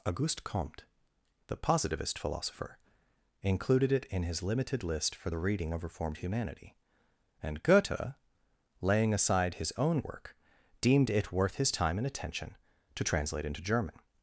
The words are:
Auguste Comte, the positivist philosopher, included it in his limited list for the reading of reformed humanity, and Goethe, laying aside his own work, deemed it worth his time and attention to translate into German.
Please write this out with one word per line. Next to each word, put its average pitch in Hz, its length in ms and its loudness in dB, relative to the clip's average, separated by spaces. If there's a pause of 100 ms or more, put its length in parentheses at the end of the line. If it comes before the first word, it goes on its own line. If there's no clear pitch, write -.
Auguste - 400 -2
Comte, - 420 -6 (600)
the - 100 -4
positivist - 600 -2
philosopher, - 640 -6 (640)
included 127 480 4
it 135 140 0
in 92 180 -2
his 87 180 -4
limited 120 420 -2
list 80 300 -2
for - 160 -6
the 82 100 -2
reading 87 360 -2
of 85 100 -4
reformed 80 360 -6
humanity, 92 560 -6 (680)
and 78 200 -6
Goethe, 180 500 4 (680)
laying 107 320 4
aside 92 420 2
his - 220 -6
own 156 260 2
work, - 320 -12 (460)
deemed 131 280 6
it 104 220 0
worth 95 240 2
his 135 140 0
time 87 300 0
and 131 80 -2
attention - 500 -8 (380)
to - 80 -4
translate 76 420 -2
into 73 160 -4
German. 104 320 0 (280)